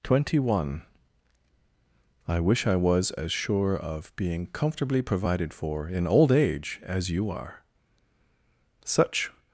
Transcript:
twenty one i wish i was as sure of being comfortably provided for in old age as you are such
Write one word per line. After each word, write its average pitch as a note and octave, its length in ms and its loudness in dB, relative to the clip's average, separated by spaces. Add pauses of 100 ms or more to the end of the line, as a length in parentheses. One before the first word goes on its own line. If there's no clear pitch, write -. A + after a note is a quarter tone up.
twenty C#3+ 520 2
one D#2 260 -4 (1500)
i F2 120 0
wish F#2 280 2
i F#2+ 100 2
was F2+ 360 4
as D#2+ 200 -6
sure G2 420 0
of D#2+ 400 -8
being F2 320 -2
comfortably C3 540 -2
provided F2+ 520 -2
for D2+ 360 -6
in F2 180 -2
old C3 260 6
age F#2 520 0
as F#2 260 -2
you F#2 220 -2
are - 320 -10 (1200)
such - 480 0 (240)